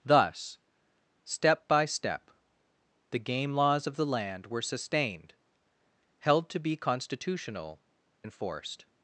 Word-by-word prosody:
Thus, - - +5 0.7
step 160 -1 +3
by 150 0 +6
step, 155 - -3 0.8
the 125 - -1
game 130 +5 -2
laws 145 +1 +4
of 155 -3 -5
the 155 - +2
land 100 -9 -3
were 115 0 -4
sustained, 125 - -2 0.8
held 155 +3 +4
to 180 - -4
be 155 -1 -1
constitutional 125 - -4 0.4
enforced. - - -8
140 Hz, 115 wpm, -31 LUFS, 115-155 Hz, 0.8 s, by